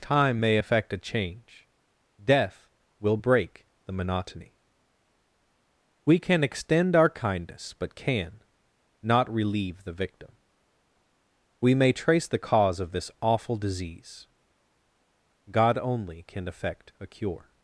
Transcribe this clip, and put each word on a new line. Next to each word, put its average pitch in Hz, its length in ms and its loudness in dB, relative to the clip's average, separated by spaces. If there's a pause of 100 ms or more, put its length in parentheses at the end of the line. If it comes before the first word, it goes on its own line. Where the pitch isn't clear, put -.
Time 139 400 2
may 110 180 4
effect 107 380 0
a 101 40 -6
change; 101 680 -8 (560)
death 123 460 0 (300)
will 104 180 2
break 110 500 0 (200)
the 98 80 -10
monotony. 92 640 -6 (1500)
We 170 160 4
can 175 240 2
extend 170 500 0
our 165 160 6
kindness, - 640 -6
but - 220 -8
can 104 460 -4 (600)
not 117 300 2
relieve 104 520 -4
the 85 100 -10
victim. - 420 -8 (1300)
We 123 120 4
may 131 200 4
trace 165 340 0
the - 180 -4
cause 101 320 2
of 87 140 -8
this 90 180 -6 (120)
awful 113 340 0
disease; 92 720 -8 (1200)
God 113 280 2
only 98 460 -6
can 92 220 -10
effect - 540 -8
a 98 80 -14
cure. - 440 -8 (140)